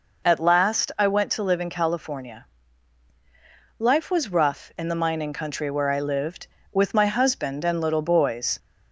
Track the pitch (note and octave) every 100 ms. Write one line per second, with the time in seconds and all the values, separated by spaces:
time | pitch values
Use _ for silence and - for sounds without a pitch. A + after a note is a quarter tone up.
0 | _ _ F3 D3+ E3 F3 G3 A3 - -
1 | G3+ G3+ G3+ - G3 F3 F3 E3+ E3 E3+
2 | - C#3 B2+ A2+ - _ _ _ _ _
3 | _ _ _ _ _ - _ _ A3+ D4+
4 | - F4+ A#3+ F3 D3 C#3 - - E3+ E3+
5 | E3 D#3+ D3+ C#3+ D3+ - D3 C#3+ C#3+ C#3+
6 | C#3+ C#3 D3+ - - _ _ F#3+ G3 G#3+
7 | G#3 G3+ C4 - C#3 C#3 E3+ E3+ D#3+ D#3
8 | D#3 F3 C#3 A#2 A#2+ - _ _ _